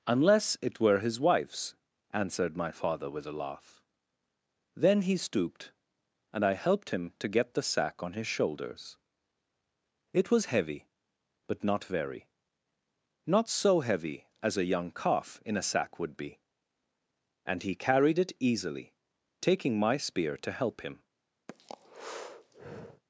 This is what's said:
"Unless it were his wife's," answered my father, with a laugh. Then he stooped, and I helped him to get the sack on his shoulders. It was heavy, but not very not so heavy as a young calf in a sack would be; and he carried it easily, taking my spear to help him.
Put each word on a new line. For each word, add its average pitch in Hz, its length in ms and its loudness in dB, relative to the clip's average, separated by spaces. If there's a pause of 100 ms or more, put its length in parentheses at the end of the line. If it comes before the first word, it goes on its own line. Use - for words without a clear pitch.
"Unless 165 540 4
it - 180 -4
were 104 200 6
his 113 200 -2
wife's," 131 560 0 (360)
answered 90 440 -2
my 82 160 -4
father, 76 400 -4
with 73 160 -8
a 76 100 -8
laugh. 71 460 -10 (880)
Then 196 280 4
he 185 160 2
stooped, - 560 -4 (580)
and 104 140 0
I 98 80 4
helped 190 380 0
him 87 280 -4
to - 80 -4
get 110 260 0
the 139 100 -2
sack - 380 -2
on 90 120 -6
his 110 140 -6
shoulders. 71 680 -4 (1160)
It 190 180 2
was 233 220 2
heavy, 78 340 -2 (600)
but 101 160 -4
not 101 220 0
very 73 420 -4 (1000)
not 208 200 4
so 185 340 4
heavy 82 460 -2 (140)
as 107 160 0
a 92 80 2
young 90 260 0
calf - 540 -2
in 107 100 -2
a 98 60 0
sack - 380 -2
would 80 180 -4
be; 73 220 -8 (1040)
and 92 160 -4
he 95 140 -4
carried 139 420 4
it 180 220 0
easily, 95 560 -2 (440)
taking 151 400 2
my 113 180 2
spear 80 400 -2
to - 140 -6
help 107 300 -4
him. 71 220 -10 (2000)